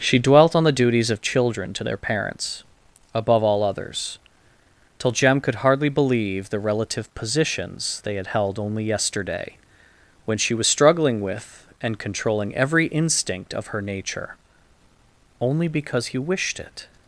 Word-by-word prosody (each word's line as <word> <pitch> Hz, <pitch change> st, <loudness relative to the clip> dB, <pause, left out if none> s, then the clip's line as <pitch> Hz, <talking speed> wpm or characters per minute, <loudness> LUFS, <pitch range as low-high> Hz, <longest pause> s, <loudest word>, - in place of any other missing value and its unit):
She 130 Hz, -, +5 dB
dwelt 145 Hz, +6 st, +7 dB
on 165 Hz, -, +5 dB
the 155 Hz, -, +6 dB
duties 120 Hz, -3 st, +3 dB
of 110 Hz, -1 st, -3 dB
children 115 Hz, -7 st, -1 dB
to -, -, -6 dB
their -, -, -3 dB
parents -, -, -4 dB, 0.5 s
(above 115 Hz, 0 st, +2 dB
all 105 Hz, -1 st, +3 dB
others), 100 Hz, -2 st, -4 dB, 0.8 s
till 125 Hz, -, 0 dB
Jem 130 Hz, +3 st, +4 dB
could 130 Hz, -5 st, -3 dB
hardly 135 Hz, +2 st, +4 dB
believe 115 Hz, -9 st, 0 dB
the 105 Hz, -, -3 dB
relative 110 Hz, +1 st, -3 dB
positions 150 Hz, +8 st, -2 dB
they 105 Hz, -1 st, -5 dB
had 95 Hz, -1 st, -7 dB
held 100 Hz, -3 st, -1 dB
only 105 Hz, +1 st, -4 dB
yesterday, 110 Hz, -2 st, -3 dB, 0.7 s
when 110 Hz, -1 st, -2 dB
she 115 Hz, -, +2 dB
was 115 Hz, -2 st, +2 dB
struggling 145 Hz, -6 st, +5 dB
with 95 Hz, -2 st, -8 dB, 0.2 s
and 110 Hz, -3 st, -4 dB
controlling 105 Hz, +1 st, -3 dB
every 160 Hz, +6 st, +3 dB
instinct 155 Hz, -, 0 dB
of -, -, -7 dB
her 110 Hz, -, -6 dB
nature, 100 Hz, -2 st, -7 dB, 1.0 s
only 145 Hz, +8 st, 0 dB
because 145 Hz, -6 st, -3 dB
he 130 Hz, -, -5 dB
wished 185 Hz, +9 st, -2 dB
it. -, -, -15 dB
115 Hz, 150 wpm, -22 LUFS, 105-140 Hz, 1.0 s, dwelt